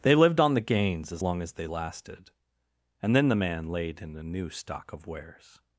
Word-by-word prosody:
They 140 +2 +7
lived 165 +1 +7
on 150 -3 +6
the 120 - +2
gains 100 -8 -1
as 85 +2 -6
long 90 -1 -2
as 85 0 -8
they 80 - -8
lasted, 80 0 -10 0.7
and 110 +5 +1
then 140 +1 +6
the 120 - +4
Man 85 -5 -2
laid 85 -1 -5
in 80 -2 -13
a 80 - -13
new 85 +1 -7
stock - - -11
of - - -15
wares. - - -15
90 Hz, 220 wpm, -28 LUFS, 80-120 Hz, 0.7 s, They